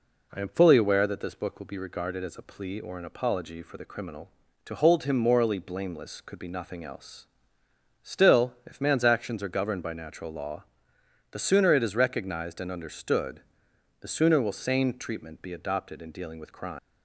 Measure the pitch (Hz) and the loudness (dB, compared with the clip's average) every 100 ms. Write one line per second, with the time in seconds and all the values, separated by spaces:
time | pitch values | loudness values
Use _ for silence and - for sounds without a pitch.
0 | _ _ _ 98 98 - 170 131 101 98 | _ _ _ -8 -6 6 8 8 8 4
1 | 101 98 95 - 101 - 95 98 92 90 | 2 -2 -6 -6 -8 -8 -10 -8 -8 -6
2 | 90 92 90 - - - 95 101 95 90 | -6 -4 -8 -10 -18 -10 -8 -8 -8 -10
3 | 87 - 123 95 82 82 80 80 80 - | -10 -4 -2 -2 -4 -12 -12 -14 -12 -10
4 | 90 76 82 _ _ _ - 107 160 170 | -10 -10 -16 _ _ _ -12 4 4 4
5 | 139 131 117 123 113 101 87 92 95 80 | 2 0 4 4 4 0 -4 -6 -6 -8
6 | 76 - - 92 87 90 85 87 76 69 | -12 -14 -14 -12 -8 -8 -8 -10 -10 -12
7 | - - _ _ _ _ _ _ _ _ | -16 -20 _ _ _ _ _ _ _ _
8 | - - 190 127 123 - - - 143 135 | -18 4 8 8 4 -4 -20 -4 0 4
9 | 120 117 - 110 98 98 101 98 82 82 | 4 2 0 -6 -4 -2 -2 -2 -4 -8
10 | 80 - 82 78 73 80 _ _ _ _ | -10 -10 -10 -8 -8 -10 _ _ _ _
11 | _ _ _ 107 - 196 190 143 113 104 | _ _ _ -6 2 4 6 4 2 2
12 | 127 123 95 85 85 87 92 90 80 - | 0 0 -4 -6 -8 -6 -6 -6 -8 -12
13 | - 123 67 64 _ _ _ _ _ _ | -2 0 0 -10 _ _ _ _ _ _
14 | - - 160 156 107 - - 131 131 123 | -12 0 4 4 0 -4 -2 0 0 -2
15 | - 110 80 80 90 87 95 95 - 73 | -8 -8 -10 -14 -10 -8 -4 -4 -4 -12
16 | 82 85 82 80 78 - 92 73 _ _ | -12 -8 -8 -10 -14 -10 -10 -10 _ _